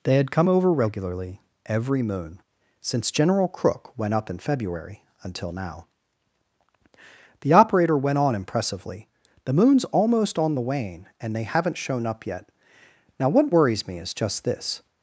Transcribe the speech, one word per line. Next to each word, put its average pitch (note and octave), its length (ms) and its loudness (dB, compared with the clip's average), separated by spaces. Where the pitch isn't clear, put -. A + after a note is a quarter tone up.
They C3+ 120 2
had C#3 160 2
come E3 180 2
over F#3 260 4
regularly F#2+ 680 -4
every B2 380 -2
moon, F#2 380 -6
since - 300 -4
General F#3 360 2
Crook - 500 -4
went G#2+ 160 -2
up A2 180 -2
in F#2 80 -8
February, F2+ 640 -6
until F2+ 280 -8
now." E2+ 360 -10
The C#3 120 2
operator F3 440 6
went C#3 220 0
on C#3 160 2
impressively: F#2+ 760 -6
"The B2+ 80 -2
moon's B3+ 320 6
almost A3 540 0
on D#3 160 0
the C3 60 -2
wane, A2+ 460 -6
and A2 160 -6
they A2+ 80 -4
haven't E3+ 340 -2
shown A#2+ 300 -4
up A2 180 -6
yet. F#2 240 -8
Now, C3+ 100 2
what C4+ 220 2
worries C#3 360 2
me F2+ 120 -10
is - 140 -12
just - 320 -4
this. - 360 -6